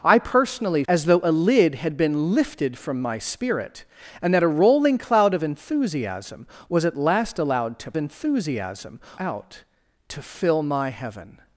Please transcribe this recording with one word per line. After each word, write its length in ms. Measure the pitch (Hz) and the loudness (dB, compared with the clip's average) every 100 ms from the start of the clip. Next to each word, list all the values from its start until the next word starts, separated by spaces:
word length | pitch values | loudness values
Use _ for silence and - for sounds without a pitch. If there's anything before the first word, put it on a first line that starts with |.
I 160 | 160 226 | 6 4
personally 640 | - 254 262 - 208 160 139 | 4 0 0 -4 -2 0 2
as 180 | 175 151 | 0 4
though 160 | 175 | 4
a 80 | 170 | 4
lid 440 | 160 180 254 170 131 | 2 4 4 4 2
had 200 | 165 151 | -6 0
been 380 | 156 147 160 | 0 0 0
lifted 440 | 220 - - 139 123 | 0 -2 -2 -4 -4
from 220 | - 127 | -8 -6
my 180 | 123 113 | -4 -6
spirit, 680 | - - 247 156 - - - - - - | -10 -8 -4 -4 -6 -14 -20 -20 -20 -6
and 140 | 175 | 0
that 100 | 180 | 2
a 40 | 170 | 2
rolling 500 | 151 202 285 285 254 | 4 4 6 4 0
cloud 360 | - 226 202 | 2 4 4
of 100 | 185 | 2
enthusiasm 1040 | 156 147 - 302 240 147 104 92 104 - 117 - - | -4 -6 -4 -2 -2 -2 -4 -6 -10 -18 -18 -20 -2
was 160 | 170 | 0
at 140 | 165 139 | 0 0
last 400 | 147 196 226 - | 0 0 -2 -4
allowed 400 | 147 127 117 117 | -2 -2 -4 -8
to 120 | 131 156 | -8 -6
enthusiasm 1040 | 147 - 302 277 151 113 92 98 - - - - | -6 -6 -2 -2 -2 -4 -6 -10 -14 -18 -20 -8
out 440 | 185 104 - - _ _ _ _ _ | -6 -8 -12 -20 _ _ _ _ _
to 140 | 147 | -16
fill 420 | - - 180 160 | -16 -2 0 0
my 260 | 147 143 135 | 0 -2 -4
heaven. 500 | 113 123 104 78 - _ | -8 -12 -12 -18 -20 _